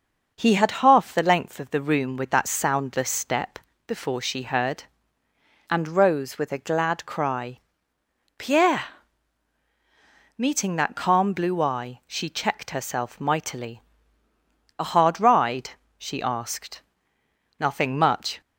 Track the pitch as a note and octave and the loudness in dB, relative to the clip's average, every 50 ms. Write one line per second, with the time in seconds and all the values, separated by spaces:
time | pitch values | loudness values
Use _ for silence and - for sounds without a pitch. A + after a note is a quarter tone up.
0 | _ _ _ _ _ _ _ - - A#3 G#3 F#3+ G#3 A3 - - - C4+ C4+ A#3+ | _ _ _ _ _ _ _ 2 4 4 6 6 4 0 0 4 6 8 8 8
1 | - - - F3 D#3+ F3+ F3+ E3+ - - - - C#3 - - D3 C#3 D3 D#3 C#3+ | 6 2 -2 0 4 4 4 2 2 -8 -12 -14 -8 -4 -4 -2 0 2 0 0
2 | C3 B2+ C3 B2+ C3 - - C3 - - - - - D3+ C#3 C#3 C#3 C3 - B2+ | 0 -2 -4 -6 -4 0 0 0 0 0 -4 -2 0 0 0 0 -2 -2 -4 -4
3 | C3 - - - - _ B2+ A#2+ - - _ - _ _ _ _ _ - A3+ - | -4 -4 -6 -6 -4 _ -4 -4 -4 -6 _ -20 _ _ _ _ _ -10 -10 -6
4 | - D3 B2+ A#2+ - - - C3 B2+ - C3+ B2+ B2 C3 C3+ - - _ _ _ | -6 -6 -6 -4 -6 -6 -6 -6 -6 -2 -2 -2 0 -2 -4 -8 -14 _ _ _
5 | _ _ _ _ _ _ _ _ _ _ _ _ _ - E3+ E3+ D#3+ D#3 E3 F#3 | _ _ _ _ _ _ _ _ _ _ _ _ _ -4 -2 -2 -2 0 4 4
6 | G3 F#3+ D#3+ C#3+ C3+ B2+ - - D3+ - C#3 C3+ _ - D#3+ D#3+ D#3+ E3 E3+ E3 | 4 4 4 0 -4 -8 -6 -6 -6 -4 -6 -8 _ -2 0 0 0 0 -2 -4
7 | - - - - D3 C#3 C3 B2 B2 B2 B2+ _ _ _ _ _ _ _ _ _ | -8 -10 -4 -2 -2 -2 -2 -4 -6 -8 -14 _ _ _ _ _ _ _ _ _
8 | _ _ _ _ _ _ _ _ - - C#4 D#4 F4+ F4+ D4 C#3 - - - _ | _ _ _ _ _ _ _ _ -4 0 2 4 4 4 2 -2 -6 -10 -16 _
9 | _ _ _ _ _ _ _ _ _ _ _ _ _ _ _ _ _ _ _ _ | _ _ _ _ _ _ _ _ _ _ _ _ _ _ _ _ _ _ _ _
10 | _ _ _ _ _ _ _ - A#3 C#4+ D4 - - F#3+ F3 D#3+ D3+ - - - | _ _ _ _ _ _ _ -4 -2 -2 -2 -2 -2 -2 -2 -2 -2 -2 -4 -4
11 | - F3+ F#3 F#3 F#3+ G3+ F#3+ F3+ F3 F3+ F#3 F3 D#3 C#3 B2+ B2 A#2+ B2 B2+ - | 0 2 4 4 4 2 0 0 -2 -2 0 0 0 0 -2 -4 -8 -10 -14 -18
12 | _ _ - - - - _ - - - - - - - - C3+ - - - B2+ | _ _ -10 -8 -8 -8 _ -4 -2 -2 -4 -4 -12 -8 -8 -8 -6 -4 -4 -4
13 | A#2+ - - - C#3+ C#3+ D3+ D#3+ - - - B2 B2 A2+ A#2 A#2 _ _ _ _ | -4 -4 -8 -6 -2 0 0 0 -2 -8 -10 -8 -10 -12 -12 -16 _ _ _ _
14 | _ _ _ _ _ _ _ _ _ _ _ _ _ _ _ - D#3+ - - F3 | _ _ _ _ _ _ _ _ _ _ _ _ _ _ _ -8 -8 2 4 6
15 | E3 E3 E3+ - G#3 A#3+ B3 F3 B2+ A#2 B2 C3 B2 - - _ _ _ _ _ | 6 6 4 4 4 6 6 6 4 0 -2 -6 -10 -12 -20 _ _ _ _ _
16 | - - - C3 B2 B2 B2 A#2 A#2 - - - - - - - _ _ _ _ | -12 -10 -8 -4 -4 -4 -4 -4 -6 -8 -10 -10 -12 -16 -20 -20 _ _ _ _
17 | _ _ _ _ _ _ _ _ _ _ _ _ D#3 C#3 - - D3+ C3 C3 C#3+ | _ _ _ _ _ _ _ _ _ _ _ _ -4 -4 -2 -2 -2 -2 2 2
18 | D#3+ D3 A#2+ - - - - - _ _ _ | 2 2 2 0 -4 -10 -10 -10 _ _ _